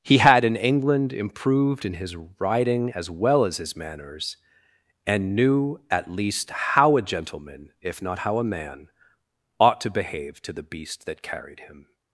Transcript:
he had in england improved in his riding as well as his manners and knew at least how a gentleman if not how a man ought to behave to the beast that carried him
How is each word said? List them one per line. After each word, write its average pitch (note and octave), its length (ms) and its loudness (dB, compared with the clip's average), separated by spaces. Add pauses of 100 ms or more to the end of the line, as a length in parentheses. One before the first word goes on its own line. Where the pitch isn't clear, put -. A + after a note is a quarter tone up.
he C#3 140 6
had C3 260 8
in A2+ 120 2
england C3+ 580 0
improved C3+ 720 0
in F2+ 100 -4
his F2 200 -8
riding A#2 760 -2
as F2 180 -8
well A#2 360 2
as F2+ 120 -4
his D#2+ 180 -10
manners D#2 640 -12 (680)
and G2 300 -2
knew C#3 440 0 (120)
at F2 200 -2
least G2+ 400 -4
how D3 460 4
a A#2 60 2
gentleman D2 680 -10 (100)
if F2 220 -8
not F2+ 180 -6
how G#2+ 180 -2
a A#2+ 60 0
man D#2 440 -8 (720)
ought A2+ 220 6
to G#2+ 80 -4
behave D#2 520 -6
to - 100 -12
the D#2 100 -10
beast D#2 440 -14
that D#2+ 160 -10
carried D2 380 -12
him D2 260 -20 (260)